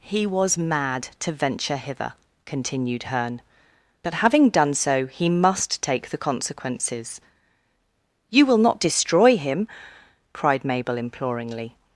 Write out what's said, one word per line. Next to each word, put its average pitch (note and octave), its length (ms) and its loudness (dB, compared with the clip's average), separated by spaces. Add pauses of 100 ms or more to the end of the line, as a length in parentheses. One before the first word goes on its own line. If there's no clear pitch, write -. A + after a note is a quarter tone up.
"He G#3 220 -2
was F#3+ 320 0
mad C#3+ 520 -2 (100)
to - 120 -4
venture C#3 460 -4
hither," B2 380 -8 (300)
continued B2+ 580 -4
Herne; A#2+ 360 -4 (600)
"but E3 140 -6
having C4 340 6
done D3 240 2
so, C3+ 320 0
he E3+ 240 -2
must F3+ 540 0
take B2+ 260 -4
the - 80 -6
consequences." - 1040 -6 (1080)
"You C4 160 8
will B3 100 6
not A3 220 2
destroy G3 580 4
him?" D3 300 -2 (680)
cried C#3 320 0
Mabel B2 320 -2
imploringly. A#2 760 -6 (200)